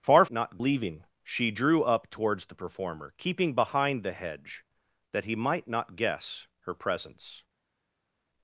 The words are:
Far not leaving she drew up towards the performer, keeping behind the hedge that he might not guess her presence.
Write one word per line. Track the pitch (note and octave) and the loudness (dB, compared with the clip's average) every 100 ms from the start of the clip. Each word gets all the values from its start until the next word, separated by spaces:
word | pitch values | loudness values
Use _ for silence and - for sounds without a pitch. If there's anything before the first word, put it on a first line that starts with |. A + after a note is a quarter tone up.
Far | - D3+ F#3 | 8 8 8
not | A#2 A#2 F#2+ | 2 -4 -2
leaving | B2+ C#3 G2+ D#2+ _ _ | 0 0 -2 -6 _ _
she | - - A#2 | -10 -2 -2
drew | G#2 C#3 D#3+ | 2 2 4
up | B2 A2+ - | 4 0 -2
towards | - A2 G2 - | -2 -2 -2 -6
the | F2 | -12
performer, | F2+ - F#2 D#2 C#2+ - | -12 -6 -6 -6 -12 -6
keeping | F3 F3+ F3 | -4 0 2
behind | B2 A2 C#3 C#3+ C3 | 2 2 2 2 0
the | F#2+ | -4
hedge | E2 F2 D2 - - _ _ _ _ _ | -6 -8 -8 -14 -20 _ _ _ _ _
that | G#2 G2 | -6 -2
he | A2+ | -2
might | B2 E3+ - | 0 -2 -2
not | A#2 - F2+ | -4 -4 -2
guess | A2 D2 - - - _ | -2 -2 -8 -12 -16 _
her | - | -12
presence. | F2 G2+ F2 - - - - _ _ _ _ _ _ _ _ _ _ | -6 -4 -4 -6 -16 -18 -18 _ _ _ _ _ _ _ _ _ _